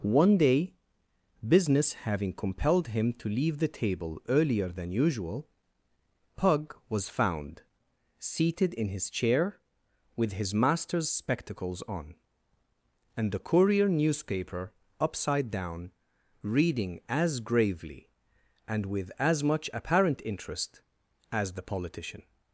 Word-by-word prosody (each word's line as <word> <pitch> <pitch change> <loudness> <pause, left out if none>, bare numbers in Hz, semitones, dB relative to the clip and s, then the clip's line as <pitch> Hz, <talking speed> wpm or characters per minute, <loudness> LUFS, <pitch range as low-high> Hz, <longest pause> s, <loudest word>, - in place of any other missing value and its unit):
One 150 - +6
day, 150 +2 +4 0.7
business 150 -2 +5
having 100 -3 -3
compelled 150 - +1
him 115 +1 0
to 120 -2 -7
leave 145 +8 0
the 160 - +2
table 90 - -4
earlier 125 - +3
than 90 0 -8
usual, 110 - -1 0.9
Pug 155 -5 +2
was 105 -4 -2
found, 75 -6 -2 0.6
seated 170 +3 0
in 110 -3 -3
his 95 -1 -3
chair, 135 - +1 0.6
with 115 -3 -1
his 100 +1 -3
master's 160 +7 +2
spectacles 105 - -3
on, 85 -6 -9 1.0
and 110 -3 -1
the - - -2
Courier 200 +3 +5
newspaper 125 - -1 0.3
upside 140 -5 0
down, 90 -2 -6 0.5
reading 110 - +1
as 145 0 +1
gravely, 100 - -1 0.6
and 110 -2 -2
with 95 -2 -5
as 155 +2 +3
much 155 +1 +1
apparent 175 -4 +2
interest, 105 -4 -6 0.5
as 105 -4 -2
the 90 -1 -9
politician. 90 -4 -8
115 Hz, 115 wpm, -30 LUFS, 95-155 Hz, 1.0 s, One